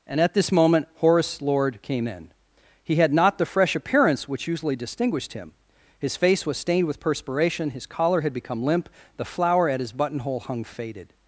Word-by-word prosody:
And 140 - -4
at 170 +2 +3
this 200 -2 +2
moment 160 -3 +5
Horace 165 0 +3
Lord 140 -5 0
came 125 -4 -3
in. 90 -7 -12 0.5
He 160 - -1
had 160 -4 +4
not 190 +6 +4
the 170 - +2
fresh 185 0 +2
appearance 160 - +2
which 135 +1 -6
usually 160 -5 -3
distinguished 235 - -4
him; - - -12 0.5
his - - -3
face 180 -1 +2
was 145 -5 -2
stained 175 0 +1
with 145 - -6
perspiration, 155 +1 -1
his 130 -1 -11
collar 170 +1 0
had 150 -3 -2
become 125 -1 -7
limp, 160 +4 0 0.3
the - - -6
flower 175 0 +2
at 130 -1 -1
his 120 -3 -5
buttonhole 140 -1 -3
hung 120 -2 -7
faded. 110 -6 -12
150 Hz, 190 wpm, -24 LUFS, 130-170 Hz, 0.5 s, moment